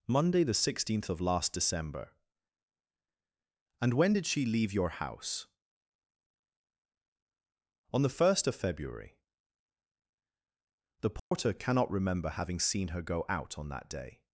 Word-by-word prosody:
"Monday, 170 +8 +4
the 110 - +1
sixteenth 105 +2 +1
of 90 -1 -5
last 90 -2 +1
December." 80 -3 -1 1.7
"And 120 +1 +2
when 170 +10 +5
did 200 -5 +1
she 145 -4 +1
leave 110 -3 +1
your 90 -4 +1
house?" 70 - -5 2.5
"On 125 +3 +3
the 140 - +4
first 175 +8 +4
of 130 - +1
February." 90 -2 -6 1.8
"The - - 0
porter - - -2
cannot 125 0 +1
remember 90 -4 -1
having 90 +2 -5
seen 95 -3 +2
her 90 +1 -6
go 85 0 -3
out - - -4
on 75 -1 -9
that 65 -2 -10
day." - - -11
100 Hz, 125 wpm, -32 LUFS, 90-130 Hz, 2.5 s, when